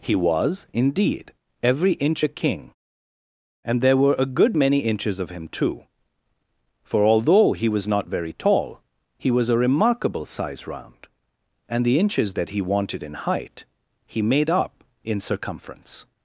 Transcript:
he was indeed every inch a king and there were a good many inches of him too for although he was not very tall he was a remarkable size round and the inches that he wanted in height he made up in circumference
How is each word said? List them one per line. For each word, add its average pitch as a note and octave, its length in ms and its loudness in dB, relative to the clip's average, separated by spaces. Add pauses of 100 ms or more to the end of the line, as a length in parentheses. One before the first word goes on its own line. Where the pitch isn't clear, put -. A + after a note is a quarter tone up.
he A2+ 140 0
was F2+ 580 0
indeed C#3 580 0 (300)
every D3 320 2
inch D#3 300 0
a D#3 60 2
king C3 440 -4 (920)
and A#2+ 180 0
there C3 160 4
were C#3 200 4
a C3 80 2
good E3 300 2
many C#3+ 280 2
inches G#2+ 380 -2
of F2 120 -6
him E2 180 -10
too D#2+ 360 -4 (1000)
for G#2 200 2
although C3 480 6
he F#2 140 -2
was G#2 200 0
not G2+ 200 0
very E2+ 280 -6
tall G2+ 480 -2 (360)
he C3 140 0
was A#2+ 180 2
a A#2 80 4
remarkable C3 680 0
size - 420 -6
round B1+ 400 -12 (600)
and A#2+ 160 -2
the B2 140 2
inches C3+ 360 0
that F2+ 160 -4
he G2+ 120 -2
wanted F#2+ 400 -2
in D2+ 120 -10
height - 520 -6 (400)
he - 160 -4
made C#3 280 0
up - 340 -2 (200)
in G#2 160 -4
circumference - 840 -8 (180)